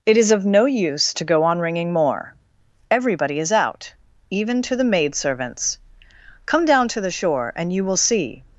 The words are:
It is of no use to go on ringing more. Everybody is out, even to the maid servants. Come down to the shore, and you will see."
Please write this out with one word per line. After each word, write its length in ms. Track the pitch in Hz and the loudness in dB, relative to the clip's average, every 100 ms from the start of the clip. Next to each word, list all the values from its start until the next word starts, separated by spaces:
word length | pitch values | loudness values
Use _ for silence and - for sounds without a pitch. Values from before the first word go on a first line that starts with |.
It 140 | - 220 | 4 4
is 140 | 214 | 4
of 140 | 214 | 2
no 200 | 196 196 | 4 4
use 480 | 262 254 165 147 - | 4 2 -2 0 -4
to 100 | - | -4
go 200 | 160 160 | 0 2
on 160 | 160 175 | 2 0
ringing 340 | 170 170 170 | -2 -2 -2
more. 400 | 170 147 107 - - _ _ _ _ _ | 0 0 0 -10 -20 _ _ _ _ _
Everybody 480 | 247 247 165 143 143 | 0 0 -2 -2 -2
is 140 | 160 | 0
out, 420 | 214 131 - - _ _ _ _ | 0 0 -6 -20 _ _ _ _
even 320 | 190 214 247 | -4 -2 -2
to 120 | 247 | -2
the 80 | 247 | -2
maid 300 | 254 185 147 | 2 2 0
servants. 640 | - 143 127 123 - - - - - - - - - - | -2 -4 -4 -8 -6 -8 -8 -16 -20 -20 -20 -20 -16 -2
Come 180 | 311 | 0
down 220 | 320 262 240 | 4 2 2
to 120 | 226 | -2
the 100 | 190 | -6
shore, 420 | - 185 139 120 - | -4 -2 -2 -4 -6
and 180 | 170 | -4
you 100 | 190 | -2
will 140 | 190 185 | -2 -2
see." 460 | - 226 135 - - | 0 0 -2 -10 -20